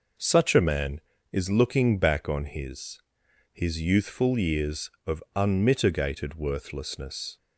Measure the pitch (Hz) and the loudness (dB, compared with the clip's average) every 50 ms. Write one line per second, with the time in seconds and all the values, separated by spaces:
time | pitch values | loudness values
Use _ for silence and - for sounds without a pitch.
0 | _ _ _ _ - - - 170 - - - 127 90 80 73 71 71 69 71 - | _ _ _ _ -4 4 4 4 4 6 4 4 4 4 0 0 -2 -4 -6 -10
1 | _ _ _ _ _ _ - 98 87 95 98 110 123 - - 139 123 120 107 92 | _ _ _ _ _ _ -4 -4 -2 2 4 2 2 4 4 2 4 4 4 4
2 | 90 80 76 76 - - 76 71 71 71 - 73 69 65 64 - - - - - | 4 2 2 0 -2 -2 -4 -2 -4 -6 -8 -8 -8 -8 -10 -12 -14 -16 -16 -18
3 | _ _ _ _ _ _ _ _ _ _ _ - 87 85 80 82 80 87 95 104 | _ _ _ _ _ _ _ _ _ _ _ -4 -4 -4 -2 -2 0 4 4 4
4 | 101 - - - 127 127 127 120 92 80 78 76 76 76 76 - - - _ _ | 2 0 -2 0 0 2 2 0 0 0 0 0 -2 -4 -4 -8 -12 -14 _ _
5 | _ 82 80 78 - _ _ 98 101 104 98 95 104 120 135 - - 101 82 76 | _ -6 -6 -6 -6 _ _ 0 0 2 2 2 4 2 2 4 2 0 2 0
6 | 71 69 69 - - 71 76 78 76 71 69 67 - - - 71 67 - - - | -2 -4 -4 -6 -8 -8 -8 -6 -4 -4 -4 -4 -6 -10 -10 -10 -8 -10 -10 -10
7 | 71 67 - - - - - _ _ _ _ | -12 -12 -10 -12 -12 -14 -14 _ _ _ _